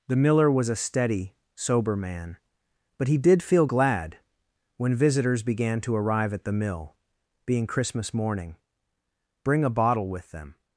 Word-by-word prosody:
The 130 - -1
miller 150 +2 +5
was 130 -3 +1
a 115 - -1
steady, 105 -4 -2 0.2
sober 115 -4 0
man, 90 -3 -8 0.6
but 135 - -2
he 150 +1 +3
did 175 +5 +5
feel 175 -4 +4
glad 125 - 0 0.6
when 125 +1 0
visitors 125 -3 +2
began 115 0 -2
to 115 +1 -2
arrive 110 0 0
at 100 -3 -8
the 100 - -5
mill, 100 -7 -5 0.5
being 120 -2 0
Christmas 115 -2 -4
morning, 105 -7 -4 0.9
bring 145 +2 +2
a 135 - +2
bottle 115 -3 +1
with 90 -1 -10
them. 75 -4 -15
115 Hz, 155 wpm, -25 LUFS, 100-130 Hz, 0.9 s, miller